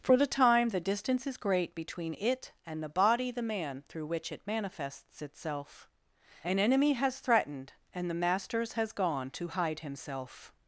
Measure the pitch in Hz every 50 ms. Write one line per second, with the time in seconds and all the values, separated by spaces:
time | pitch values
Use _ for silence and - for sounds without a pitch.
0 | - - 254 247 285 277 - 269 262 240 240 240 240 233 208 180 170 196 202 196
1 | - - 254 247 - 277 254 - - 202 190 180 175 - _ 170 165 - - -
2 | 170 165 160 - 196 233 262 254 - - _ _ _ 170 160 156 156 151 156 180
3 | 196 214 233 240 254 254 233 247 233 226 220 196 165 143 131 135 143 _ - 160
4 | 156 151 165 160 - - 160 - _ - 214 226 208 185 - - 147 139 - -
5 | _ _ _ - 151 139 _ - - 160 147 143 147 - - - - _ _ _
6 | _ _ _ _ _ _ - - - 175 190 196 196 226 262 269 285 294 277 226
7 | 269 262 254 - - - 233 220 - - 147 135 135 - - _ _ _ - 180
8 | 175 175 165 170 175 175 180 196 - - - 226 233 220 - 233 220 214 - -
9 | 190 170 151 139 127 135 - - 170 165 - 185 175 160 160 - 151 143 139 143
10 | - - 139 135 131 127 - - - - _ _ _